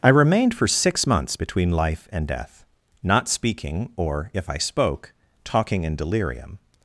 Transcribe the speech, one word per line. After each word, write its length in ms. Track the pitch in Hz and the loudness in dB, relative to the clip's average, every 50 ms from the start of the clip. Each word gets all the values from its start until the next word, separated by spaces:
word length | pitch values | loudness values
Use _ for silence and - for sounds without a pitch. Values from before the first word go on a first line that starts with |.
| - | 6
I 60 | 127 | 8
remained 460 | 135 147 147 151 185 220 254 247 233 | 8 8 6 6 4 4 4 2 2
for 120 | - 127 | 2 0
six 400 | 104 - - - 180 - - - | 0 2 2 0 0 0 0 0
months 300 | 139 113 80 65 - - | 2 2 2 0 -4 -6
between 380 | - - - - 95 90 87 | -6 -6 -4 0 0 2 2
life 360 | 85 80 80 80 80 - - - | 2 2 2 0 -2 -4 -8 -8
and 160 | - 82 78 | -6 -6 -4
death; 360 | 71 67 60 - - - - - _ _ _ _ _ _ _ | -4 -4 -8 -8 -14 -18 -20 -20 _ _ _ _ _ _ _
not 260 | - 92 98 123 - | 0 2 2 2 2
speaking, 640 | - - - - 117 107 - - 71 76 87 120 - - | -2 -6 -2 -2 -4 -4 -4 -8 -6 -6 -6 -6 -8 -4
or, 340 | - 87 80 73 73 78 - - | -4 -2 -2 -2 -4 -6 -4 -6
if 160 | 98 87 - | -6 -6 -6
I 80 | 69 | -6
spoke, 560 | - - - _ - 131 92 67 - - - _ _ _ _ _ _ _ | -6 -6 -4 _ -2 -2 -2 -2 -6 -12 -20 _ _ _ _ _ _ _
talking 380 | - - 110 110 - 107 92 82 | -2 -2 0 0 0 -2 -2 -2
in 120 | 80 78 | -2 -4
delirium. 640 | 76 76 80 101 110 98 76 58 62 60 - 98 - _ _ _ _ | -4 -4 -4 -2 -2 -2 -4 -6 -8 -12 -16 -18 -20 _ _ _ _